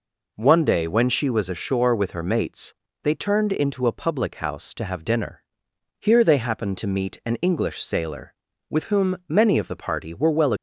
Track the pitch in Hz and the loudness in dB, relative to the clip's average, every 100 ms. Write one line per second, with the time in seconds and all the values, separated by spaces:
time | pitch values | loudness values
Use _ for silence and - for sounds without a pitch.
0 | _ _ _ - 117 170 131 90 82 101 | _ _ _ 0 4 4 4 2 2 2
1 | 123 - 139 113 90 87 - 127 123 113 | 2 0 0 0 -2 -6 -4 0 2 2
2 | 98 85 85 113 87 - - _ _ _ | -2 -2 -2 0 -2 -4 -10 _ _ _
3 | 147 156 202 208 214 - 139 135 123 - | -4 -2 0 0 0 0 -2 0 -2 0
4 | 165 147 92 - 78 73 - - 98 90 | -4 -2 -4 -2 -6 -4 -8 -6 -6 -6
5 | 82 117 95 - _ _ _ _ _ _ | -2 -2 -2 -10 _ _ _ _ _ _
6 | - 233 185 139 120 110 104 95 104 98 | 2 4 6 4 2 -4 -4 -2 -2 -2
7 | 95 - 117 120 180 151 90 - - 92 | -4 -6 -6 -2 0 0 -2 -4 -4 -2
8 | 82 71 - _ _ _ _ 156 - 202 | -2 -8 -14 _ _ _ _ -4 0 0
9 | 190 185 _ 170 226 131 90 92 - 78 | 0 -4 _ 2 4 2 0 -8 -4 -6
10 | 78 85 156 151 147 104 | -6 -2 0 2 0 2